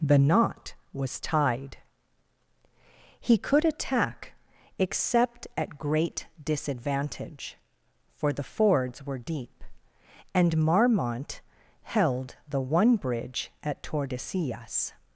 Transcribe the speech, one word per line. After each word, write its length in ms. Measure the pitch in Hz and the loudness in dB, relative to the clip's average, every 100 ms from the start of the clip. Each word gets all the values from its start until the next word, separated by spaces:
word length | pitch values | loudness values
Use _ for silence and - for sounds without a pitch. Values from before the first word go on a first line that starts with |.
The 160 | 139 143 | 6 6
knot 560 | 139 190 165 - - - _ | 6 4 2 -2 -16 -16 _
was 260 | 139 135 - | -6 -6 -6
tied. 580 | - 156 143 120 135 - _ _ _ _ _ _ _ _ _ _ - - - _ | -2 2 2 0 -8 -16 _ _ _ _ _ _ _ _ _ _ -20 -20 -20 _
He 180 | - 233 | 2 2
could 280 | - 294 | 4 2
attack 680 | 320 - - 254 147 - - - _ _ _ - | 2 -2 -2 0 0 -4 -18 -20 _ _ _ -4
except 680 | 185 - - 240 240 - - | -2 -2 0 2 2 -2 -10
at 220 | - 160 143 | -6 -6 -6
great 480 | 147 156 165 - - - | -2 0 0 -4 -14 -10
disadvantage, 1120 | 147 151 - 123 131 139 147 - 123 143 - - _ _ _ _ _ _ | -4 -4 -4 -4 -2 -2 -4 -6 -10 -10 -14 -16 _ _ _ _ _ _
for 160 | 147 | -2
the 100 | 135 | -2
fords 640 | 139 - 214 147 127 - | -6 0 4 4 0 -6
were 140 | 139 131 | -8 -6
deep, 440 | 120 156 120 _ - - _ _ _ - - | -4 -6 -6 _ -12 -12 _ _ _ -20 -2
and 240 | 185 175 156 | 2 4 4
Marmont 840 | 156 180 247 214 120 117 143 - - _ _ _ | 4 4 4 2 0 -4 -8 -12 -16 _ _ _
held 520 | - 226 160 127 127 - - | -4 2 2 0 -6 -14 -6
the 120 | 139 | -4
one 340 | 131 160 226 | 0 4 4
bridge 560 | 233 131 117 127 - - _ | 4 0 -4 -4 -8 -10 _
at 200 | 151 - | -6 -6
Tordesillas. 1080 | - 151 139 127 - 185 151 - 113 - - - _ | -4 -4 -4 -6 -4 -2 -2 -6 -6 -6 -6 -10 _